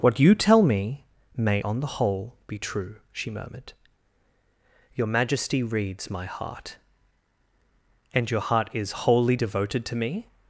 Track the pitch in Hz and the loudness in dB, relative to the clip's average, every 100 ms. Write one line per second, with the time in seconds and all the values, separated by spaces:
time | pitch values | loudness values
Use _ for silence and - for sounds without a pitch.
0 | 123 117 156 208 202 226 185 98 101 139 | 4 6 6 6 6 6 6 2 -2 -10
1 | _ _ _ - 110 101 104 113 143 - | _ _ _ -2 0 0 -2 -4 -4 -2
2 | 113 95 110 - - 104 - 107 92 107 | 0 0 -6 -14 -12 -10 -6 -6 -6 -12
3 | _ - - 104 95 127 - - _ _ | _ -10 -8 -8 -10 -14 -18 -20 _ _
4 | _ _ _ _ _ _ _ _ _ - | _ _ _ _ _ _ _ _ _ -4
5 | 110 117 120 139 - 135 117 110 98 92 | 0 0 0 -2 -2 -2 0 -2 -4 -8
6 | - 95 90 - - - - - _ _ | -10 -8 -8 -8 -10 -10 -16 -20 _ _
7 | _ _ _ _ _ _ _ _ _ _ | _ _ _ _ _ _ _ _ _ _
8 | _ 127 110 110 - 113 107 113 101 - | _ -4 0 -2 0 0 0 -6 -6 -2
9 | - 120 120 123 110 101 101 123 113 117 | 4 4 4 0 0 -2 -2 -4 -4 -6
10 | 117 196 - _ | -4 -6 -12 _